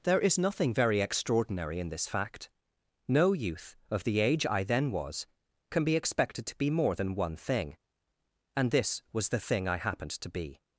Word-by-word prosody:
There 185 +1 +5
is 195 -2 +4
nothing 185 - +1
very 115 -4 +4
extraordinary 100 -6 0
in 90 -2 -4
this 80 - -2
fact: - - -5 0.6
no 160 +9 +5
youth 90 - -5 0.2
of - - -2
the 105 -2 +2
age 150 +7 +3
I 95 -2 +1
then 125 +7 +1
was, - - -5 0.4
can 165 -2 +1
be 160 +1 +3
expected 120 -7 0
to - - -7
be 140 0 +1
more 160 +2 +2
than 95 -1 -3
one 85 -5 -2
thing, 70 - -3 0.8
and 130 -3 +2
this - - +2
was 110 -2 0
the 120 -2 -1
thing 100 -2 -1
I 90 - +1
happened 85 - -4
to - - -6
be. 85 -6 -8
115 Hz, 190 wpm, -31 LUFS, 95-145 Hz, 0.8 s, There